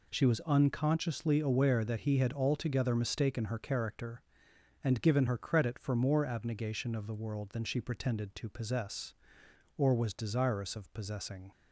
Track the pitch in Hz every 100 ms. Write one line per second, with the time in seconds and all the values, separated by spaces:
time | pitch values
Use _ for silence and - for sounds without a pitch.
0 | _ - 131 113 - 143 143 - 151 160
1 | - - 160 147 147 127 143 120 110 113
2 | 143 139 123 143 135 147 160 131 127 120
3 | 117 - 139 131 107 113 - 131 113 -
4 | 117 117 _ _ _ _ _ _ 139 127
5 | 165 143 135 120 - 165 127 - - 120
6 | 131 151 139 117 117 107 110 110 120 113
7 | 104 107 110 107 104 117 113 127 - -
8 | 131 110 104 - 113 - 110 123 101 -
9 | - _ _ - - _ _ - 135 120
10 | 113 - 110 117 131 101 98 110 95 -
11 | 101 104 - 95 95 _ _